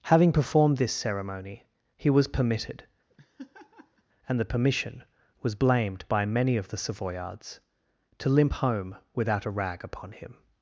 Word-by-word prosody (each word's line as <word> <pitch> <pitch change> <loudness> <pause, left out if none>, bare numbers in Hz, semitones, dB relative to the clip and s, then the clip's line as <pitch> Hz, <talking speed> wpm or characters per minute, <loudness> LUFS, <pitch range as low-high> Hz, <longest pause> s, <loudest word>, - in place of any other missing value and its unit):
Having 165 +1 +7
performed 150 -1 +4
this 130 -3 +1
ceremony 100 -2 -5 0.3
he - - 0
was 140 0 +5
permitted, 115 -5 -2 1.4
and 130 - 0
the 115 - 0
permission 125 0 -1 0.4
was 120 -4 -2
blamed 105 -4 +1
by 105 -2 +1
many 120 +3 +1
of 95 -3 -6
the - - -8
Savoyards, 95 +3 -7 0.6
to - - -2
limp 145 +1 +5
home 105 -7 -2 0.2
without 110 -4 -1
a 105 - -3
rag 95 -4 -5
upon - - -13
him. - - -17
115 Hz, 140 wpm, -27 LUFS, 100-130 Hz, 1.4 s, Having